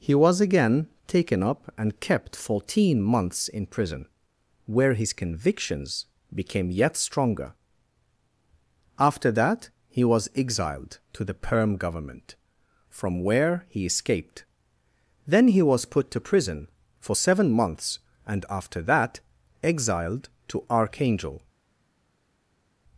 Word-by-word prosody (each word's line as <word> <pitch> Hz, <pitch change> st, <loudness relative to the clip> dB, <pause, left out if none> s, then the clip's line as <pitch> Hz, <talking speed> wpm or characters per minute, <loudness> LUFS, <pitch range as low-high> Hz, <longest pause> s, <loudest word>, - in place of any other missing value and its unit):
He 145 Hz, -, +3 dB
was 170 Hz, +6 st, +6 dB
again 160 Hz, -, +4 dB, 0.2 s
taken 170 Hz, -, +1 dB
up 105 Hz, -, -3 dB
and 105 Hz, -2 st, -3 dB
kept -, -, -1 dB
fourteen 135 Hz, -, +1 dB
months 105 Hz, -5 st, +1 dB
in 100 Hz, -3 st, -7 dB
prison, -, -, -5 dB, 0.6 s
where 130 Hz, +4 st, +3 dB
his 110 Hz, -2 st, -1 dB
convictions 80 Hz, -5 st, -3 dB, 0.3 s
became 90 Hz, -2 st, -4 dB
yet 150 Hz, -, +2 dB
stronger. 125 Hz, -8 st, -1 dB, 1.4 s
After -, -, +3 dB
that -, -, +1 dB, 0.2 s
he 125 Hz, -, -1 dB
was 115 Hz, -2 st, +3 dB
exiled 105 Hz, -, -3 dB, 0.2 s
to -, -, -6 dB
the -, -, -7 dB
Perm 110 Hz, -3 st, 0 dB
Government, 80 Hz, -8 st, -9 dB, 0.5 s
from 90 Hz, -2 st, -5 dB
where 155 Hz, -, +2 dB
he 100 Hz, -4 st, -5 dB
escaped. 90 Hz, +1 st, -2 dB, 0.8 s
Then 215 Hz, -, +7 dB
he 190 Hz, -4 st, +6 dB
was 130 Hz, -7 st, +2 dB
put 140 Hz, -, +1 dB
to -, -, -6 dB
prison 80 Hz, -, +1 dB, 0.3 s
for -, -, -3 dB
seven 185 Hz, -, +4 dB
months 110 Hz, -8 st, 0 dB, 0.3 s
and 100 Hz, -4 st, -5 dB
after 95 Hz, -2 st, -7 dB
that -, -, +2 dB, 0.5 s
exiled 115 Hz, -, -1 dB, 0.2 s
to -, -, -6 dB
Archangel. 110 Hz, -, 0 dB
115 Hz, 120 wpm, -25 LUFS, 95-145 Hz, 1.4 s, Then